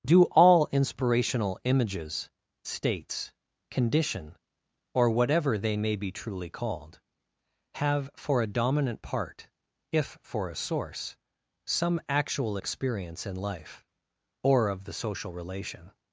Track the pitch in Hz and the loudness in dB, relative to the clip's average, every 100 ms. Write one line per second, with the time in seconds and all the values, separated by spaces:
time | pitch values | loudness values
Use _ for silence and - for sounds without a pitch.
0 | 120 180 175 - 180 175 151 139 139 - | 8 6 8 8 8 8 4 2 0 0
1 | 123 120 - 120 101 92 123 131 113 95 | 2 2 2 0 -2 -2 2 2 2 -2
2 | 78 - - _ _ _ - - 127 92 | -6 -8 -10 _ _ _ -12 -4 -2 -4
3 | 73 - - _ _ _ _ - 120 143 | -6 -10 -10 _ _ _ _ -2 2 2
4 | 156 92 78 - _ _ _ _ _ 127 | 0 -6 -10 -16 _ _ _ _ _ 2
5 | 120 113 123 160 139 107 110 107 107 104 | 2 4 2 2 2 0 0 0 0 -2
6 | 98 - - 95 85 - 117 82 78 - | -4 -6 -8 -6 -8 -6 -6 -6 -10 -20
7 | _ _ _ _ _ _ _ - 147 147 | _ _ _ _ _ _ _ -4 -2 -2
8 | 135 - - 131 110 110 120 147 135 - | -4 -10 -2 0 0 0 2 2 0 -4
9 | - 123 87 - - _ _ _ _ 160 | -6 -4 -4 -10 -20 _ _ _ _ -2
10 | 143 - - 113 92 82 - 156 85 - | -2 -10 -6 -4 -4 -6 -4 -4 -4 -10
11 | - - _ _ _ _ - - 175 170 | -12 -14 _ _ _ _ -6 -2 0 -2
12 | - 143 147 - 117 98 - - 131 110 | 0 -2 0 -2 -2 -2 -6 -4 -4 -2
13 | 87 82 101 92 101 87 - - _ _ | -6 -8 -8 -4 -4 -6 -12 -20 _ _
14 | _ _ _ _ 135 135 107 98 98 - | _ _ _ _ 2 4 2 -2 -8 -6
15 | 113 98 98 87 87 95 95 - 87 _ | -6 -6 -8 -8 -8 -8 -8 -12 -18 _
16 | _ | _